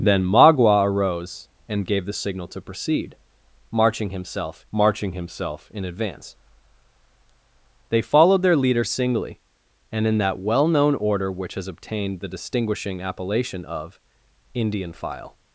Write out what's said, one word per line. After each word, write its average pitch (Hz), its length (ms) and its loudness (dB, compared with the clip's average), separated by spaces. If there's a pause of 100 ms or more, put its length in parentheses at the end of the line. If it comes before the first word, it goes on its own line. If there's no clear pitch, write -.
Then 98 200 4
Magua 110 600 6
arose 95 640 -2 (220)
and 101 160 -2
gave 98 220 -2
the 101 60 -6
signal 92 340 -6
to - 120 -12
proceed, 101 580 -6 (520)
marching 110 400 2
himself 90 600 -8
marching 104 420 2
himself 85 600 -8
in 101 120 -8
advance. 92 500 -8 (1600)
They 113 120 2
followed 180 400 4
their 180 140 2
leader 127 280 2
singly, 120 540 -2 (540)
and 110 160 0
in 110 100 2
that 95 220 0
well 113 260 2
known 147 300 2
order 98 340 0
which 92 240 -6
has 92 140 -6
obtained 98 540 -6
the 98 60 -8
distinguishing 98 760 -4
appellation 95 600 -4
of 80 360 -10 (520)
"Indian 104 400 -2
file." 69 440 -10 (180)